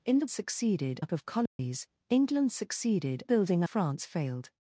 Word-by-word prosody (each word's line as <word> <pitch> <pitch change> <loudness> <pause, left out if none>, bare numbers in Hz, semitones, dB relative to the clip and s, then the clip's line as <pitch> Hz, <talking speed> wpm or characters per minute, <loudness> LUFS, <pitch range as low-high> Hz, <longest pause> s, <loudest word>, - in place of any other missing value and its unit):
In 250 +3 +4
the 295 - +3
succeeded 190 - -1
up 155 +2 -6
of 150 -4 -3
colonies, 130 - -3 0.2
England 270 0 +4
succeeded 190 - -1
building 195 -8 +3
France 170 -5 -1
failed. 130 -6 -5
190 Hz, 140 wpm, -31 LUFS, -, 0.2 s, In